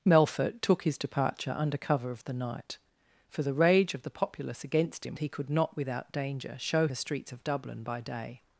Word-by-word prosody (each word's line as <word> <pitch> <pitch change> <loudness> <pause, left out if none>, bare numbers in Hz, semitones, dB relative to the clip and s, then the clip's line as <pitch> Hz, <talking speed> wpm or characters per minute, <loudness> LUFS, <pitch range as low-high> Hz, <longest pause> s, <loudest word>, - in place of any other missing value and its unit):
Melfort 165 +6 +6
took 190 -3 +4
his 155 -5 +1
departure 135 -1 -1
under 150 -1 0
cover 140 -3 0
of 125 -2 -8
the 135 - -6
night: 125 -1 -6 0.5
for 150 - -3
the 140 -1 0
rage 175 +5 +7
of 140 - -7
the - - -7
populace 120 - -4
against 155 +3 0
him - - -8
he 150 - -2
could 145 0 -7
not 160 +2 +2
without 130 -4 -4
danger 140 -2 -4
show 160 +5 +3
the 130 - -5
streets 140 0 -4
of 125 0 -13
Dublin 135 -6 -4
by 120 0 -5
day. 120 +1 -8
140 Hz, 205 wpm, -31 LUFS, 125-155 Hz, 0.5 s, rage